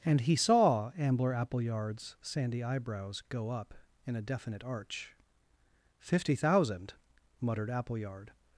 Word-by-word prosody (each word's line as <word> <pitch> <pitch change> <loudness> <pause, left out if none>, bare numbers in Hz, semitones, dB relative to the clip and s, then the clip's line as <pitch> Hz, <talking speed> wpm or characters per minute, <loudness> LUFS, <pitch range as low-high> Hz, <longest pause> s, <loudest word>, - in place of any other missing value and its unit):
And 150 -4 +5
he 165 +8 +4
saw 165 - +6
Ambler 130 -3 +2
Appleyard's 115 -2 -3
sandy 120 -6 -3
eyebrows 115 -6 -5
go 120 -4 -5
up 120 -4 -7 0.3
in 125 - -3
a 115 - -4
definite 110 -2 -6
arch. 120 -5 -8 0.8
"Fifty 175 -5 +2
thousand!" 140 - +3 0.5
muttered 115 -1 -2
Appleyard. 110 -4 -6
120 Hz, 120 wpm, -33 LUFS, 110-135 Hz, 0.8 s, saw